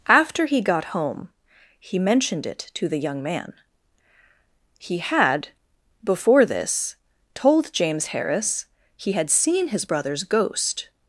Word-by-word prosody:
After 315 +2 +6
he 280 -4 +1
got 175 -6 0
home - - -5 0.5
he 190 - -4
mentioned 225 +9 +1
it - - -9
to 180 - -2
the 155 -2 -3
young 140 -2 -5
man. 150 - -6 1.2
He 175 -1 -6
had, 315 - +2 0.5
before 225 +6 +5
this, - - -2 0.4
told 300 +3 +3
James 155 -3 0
Harris 215 +2 -2 0.3
he 195 - -4
had 160 -5 -1
seen 350 - +4
his 200 -6 -2
brother's 145 -3 -3
ghost. 220 - -1
200 Hz, 130 wpm, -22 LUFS, -, 1.2 s, After